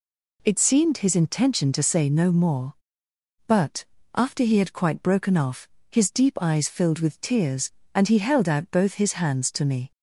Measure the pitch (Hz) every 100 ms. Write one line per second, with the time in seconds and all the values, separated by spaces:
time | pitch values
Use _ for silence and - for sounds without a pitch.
0 | _ _ _ _ - 196 - 277 330 262
1 | 196 190 160 - 269 - 139 135 143 175
2 | 143 151 180 170 175 131 131 - _ _
3 | _ _ _ _ - 220 143 - - -
4 | - - 254 - 233 214 185 - 170 -
5 | 180 190 - 180 131 127 - - _ 240
6 | 190 - 269 - 170 156 147 - 170 156
7 | 160 - - 247 151 131 - - - -
8 | 196 226 208 294 175 147 - 180 196 -
9 | 208 - 165 131 127 - 143 131 127 _